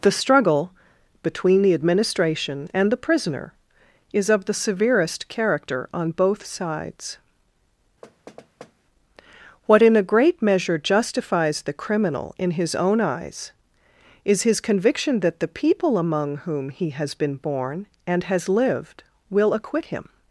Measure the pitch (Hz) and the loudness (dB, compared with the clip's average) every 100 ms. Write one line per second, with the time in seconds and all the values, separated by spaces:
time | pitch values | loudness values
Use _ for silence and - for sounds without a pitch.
0 | 202 - - 269 190 147 180 _ _ _ | 2 2 4 4 4 0 -2 _ _ _
1 | _ _ 165 - 185 190 196 160 165 180 | _ _ -6 0 4 4 4 2 2 2
2 | 226 - 165 156 - 139 151 190 208 247 | 0 0 0 -2 -6 -8 -6 0 0 0
3 | - 320 180 135 - _ _ _ _ _ | 0 -2 -2 -6 -10 _ _ _ _ _
4 | _ 208 196 214 190 202 - 185 226 240 | _ -2 2 0 0 -4 -4 0 2 2
5 | 160 - - - 220 147 - 131 - - | 0 -4 -10 -4 0 -2 -2 -6 -6 -6
6 | 165 165 185 208 - - 175 156 - - | -4 0 0 0 -8 -8 -6 -6 -10 -12
7 | - - _ _ _ _ _ _ _ _ | -16 -16 _ _ _ _ _ _ _ _
8 | - _ - - _ _ - _ _ _ | -20 _ -20 -20 _ _ -20 _ _ _
9 | _ - _ - - _ - 214 226 220 | _ -20 _ -20 -20 _ 4 6 8 6
10 | 190 214 311 359 214 185 180 165 - 202 | 4 4 2 2 2 2 0 -4 2 0
11 | 240 - - 180 160 151 - 143 - 208 | 0 -6 -2 0 0 -2 -8 -10 -4 0
12 | 196 143 - - 185 170 170 - 180 220 | 0 -2 -8 -4 -4 -2 -2 0 0 2
13 | 185 123 73 - - _ _ _ _ _ | 0 -4 -8 -14 -18 _ _ _ _ _
14 | _ _ - 202 233 214 - 202 208 - | _ _ 0 2 2 0 0 2 2 0
15 | - 240 170 - 160 - 302 415 339 208 | -2 0 0 -2 -6 -2 0 2 2 0
16 | 170 151 147 143 175 147 135 131 175 135 | 0 -2 -2 -6 -6 -6 -6 -6 -6 -4
17 | 147 - 147 139 156 139 127 160 202 _ | -8 -2 -4 -4 -4 -4 -4 -6 -12 _
18 | - 180 180 190 190 202 254 131 156 - | -2 -2 0 -2 0 0 0 -2 -8 -20
19 | _ _ _ 196 214 214 - 302 - - | _ _ _ 0 2 0 -4 -6 -4 -10
20 | - _ _ | -10 _ _